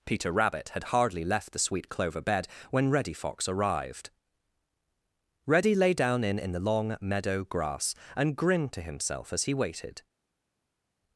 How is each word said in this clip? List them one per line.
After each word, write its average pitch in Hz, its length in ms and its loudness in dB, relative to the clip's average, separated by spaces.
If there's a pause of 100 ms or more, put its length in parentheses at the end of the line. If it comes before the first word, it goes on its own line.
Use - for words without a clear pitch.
Peter 98 260 -2
Rabbit 98 380 0
had - 160 -6
hardly 110 380 0
left 98 280 -2
the - 80 -8
sweet - 300 -2
clover 82 320 -2
bed 95 260 0 (240)
when 135 200 4
Reddy 131 220 0
Fox - 340 -4
arrived. 92 600 -2 (1400)
Reddy 190 300 6
lay 185 180 6
down 123 300 4
in 101 160 2
in 95 120 -4
the 87 80 -2
long 110 420 2
meadow 98 420 0
grass 78 520 -2 (200)
and 143 220 0
grinned 165 360 2
to 92 80 -8
himself 71 520 -6
as 87 100 0
he 139 100 0
waited. 95 500 -4 (1120)